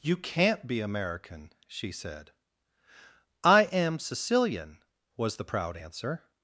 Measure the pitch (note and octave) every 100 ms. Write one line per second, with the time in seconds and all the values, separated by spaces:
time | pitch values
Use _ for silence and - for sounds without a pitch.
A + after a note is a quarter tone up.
0 | D3 F3 - E3 G3 G#3+ B2 A#2 G#2 G2+
1 | F#2 E2+ - E2 D2+ _ _ - G2 E2
2 | F2 D2+ D2+ _ _ _ _ _ _ -
3 | - - _ _ E3+ G#3 G#3 F#3 E3+ E3
4 | - D#3 - B3 A#3+ G2+ D#2 D2+ _ _
5 | _ - A2+ - - G#2 E2+ E2 D#2+ -
6 | B2 D#3+ _ _